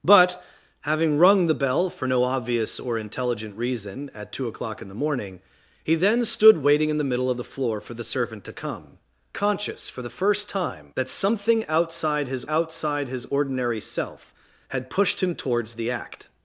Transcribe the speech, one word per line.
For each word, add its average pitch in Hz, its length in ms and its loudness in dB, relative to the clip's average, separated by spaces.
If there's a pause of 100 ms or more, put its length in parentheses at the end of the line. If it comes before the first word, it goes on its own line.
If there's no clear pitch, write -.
But, 180 400 6 (380)
having 156 380 0
rung 185 280 6
the 156 80 2
bell 139 340 0
for - 180 -6
no 127 160 2
obvious 120 560 -2
or 117 180 -4
intelligent 110 580 -4
reason 117 600 -4
at 104 160 -10
two 127 160 -4
o'clock 110 340 -6
in 104 60 -10
the 98 80 -12
morning, 113 440 -4 (440)
he 160 120 2
then 214 300 2
stood 202 380 6
waiting 151 260 4
in 151 80 0
the 151 60 0
middle 127 260 0
of 123 80 0
the 123 60 -6
floor 117 380 -2
for - 120 -12
the 117 100 -8
servant 113 420 -4
to 110 80 -10
come, 92 440 -8 (360)
conscious - 560 -2
for - 120 -10
the 120 80 -6
first - 400 0
time 113 460 -6
that 131 140 -2
something 220 580 2
outside 156 600 0
his 123 200 -4
outside 151 600 -2
his 123 180 -6
ordinary 127 560 -2
self - 520 -4 (360)
had 131 200 -4
pushed - 320 2
him 180 140 0
towards 120 400 -2
the 113 160 -2
act. - 380 -8 (160)